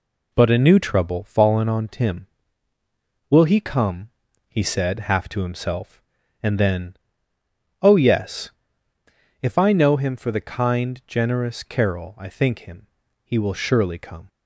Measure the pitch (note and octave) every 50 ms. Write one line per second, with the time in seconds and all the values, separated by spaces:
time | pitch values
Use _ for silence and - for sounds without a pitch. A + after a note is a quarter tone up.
0 | _ _ _ _ _ _ _ - A#2+ A2+ A#2+ A#2+ C3 D#3 F#3+ G3 - - - G2
1 | F2 E2+ F2 F2 G2 _ - A2 G#2+ G#2+ G#2+ A2 A2 A2+ A2+ A2+ A2 G#2+ - -
2 | B2 G#2+ F2 F#2 G2 _ _ _ _ _ _ _ _ _ _ _ _ _ _ _
3 | _ _ _ _ _ _ C3+ D#3+ E3+ D3 G3 G#3+ _ - - C3 A2 G2 F2 F2
4 | G#2 - _ _ _ _ _ _ _ _ _ A2+ G2 - - G2 F2+ F2+ G2+ A#2
5 | G#2+ - G2 F#2 - - - G#2 F#2 F2+ E2+ - - F#2 F2 F2+ - _ _ _
6 | _ _ _ _ _ _ _ _ - G#2+ G#2 G2 G#2 F#2+ F#2+ F2+ F2+ F2+ F#2 _
7 | _ _ _ _ _ _ _ _ _ _ _ _ _ _ _ _ - G3+ G#3 F#3
8 | C3+ A#2+ F#2+ - F#2+ - - - - - _ _ _ _ _ _ _ _ _ _
9 | _ _ _ _ _ _ _ _ - B2 - E3+ F#3 G#3 G#3 F3+ D3 C#3+ D3 C3+
10 | C#3 C3+ C3 - - A#2+ G#2+ G#2+ - - - - B2 B2 B2 A#2+ B2 B2+ B2+ B2+
11 | _ _ - A#2+ A#2 A#2 B2 B2 B2 A#2+ A2+ - - _ - - A2+ G2 F2 F2
12 | E2+ F2 G2+ - F#2+ F#2 - _ C#3 C3 A2+ - - - E2+ F#2 _ _ _ _
13 | _ _ _ _ _ _ A#2+ A2+ G#2 G2+ F#2+ - - - C3+ A#2+ G2+ F2+ E2+ E2
14 | - - - E2 A2 - _ _ _